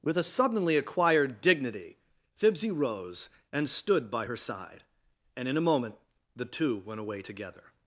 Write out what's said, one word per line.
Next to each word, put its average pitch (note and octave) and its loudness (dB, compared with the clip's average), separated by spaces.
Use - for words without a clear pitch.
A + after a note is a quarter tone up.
With D#3+ 0
a F3 2
suddenly G#3 2
acquired D3 2
dignity, A#2+ 0
Fibsy G#3+ 2
rose, G#2+ -4
and D3 -2
stood D3 2
by A2+ -2
her A#2 -6
side, F#2+ -8
and B2+ -4
in C#3 0
a E3 0
moment C3 0
the A#2+ -6
two A#2+ -2
went A2 -10
away G#2 -8
together. G2 -14